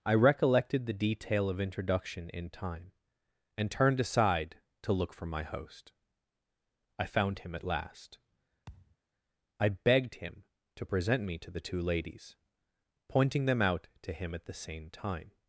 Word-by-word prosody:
I 110 - +4
recollected 130 0 +6
the 115 - -3
detail 105 -1 0
of 95 -1 -3
introduction 95 -2 -3
in 85 0 -8
time, 90 0 -9 0.6
and 105 -1 -1
turned 135 +3 +4
aside 100 -8 +2 0.2
to - - -1
look 90 -3 0
for 85 - -9
my 80 -1 -4
host. 80 - -11 1.0
I - - -1
found 100 -3 0
him 85 - -12
at 85 - -7
last. - - -5 1.4
I 105 - +5
begged 120 +5 +4
him - - -11 0.3
to - - -8
present 110 +8 +1
me 90 -5 -5
to - - -15
the - - -6
two 90 - -5
ladies, 85 -2 -4 0.7
pointing 135 +1 +3
them 130 -4 +3
out 90 -3 +2 0.2
to - - -7
him 85 -1 -7
at 85 0 -9
the - - -10
same 80 0 -10
time. - - -7
100 Hz, 155 wpm, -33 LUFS, 85-115 Hz, 1.4 s, recollected